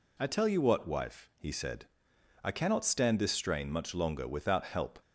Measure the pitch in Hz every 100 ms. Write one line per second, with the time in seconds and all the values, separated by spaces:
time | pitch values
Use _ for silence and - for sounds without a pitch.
0 | _ - 143 - 220 190 131 101 - 73
1 | 60 - - _ 76 - 65 60 - _
2 | _ _ _ _ 95 - 170 220 - -
3 | 120 110 101 - - 76 71 80 78 90
4 | 82 71 62 73 101 92 - 90 67 -
5 | _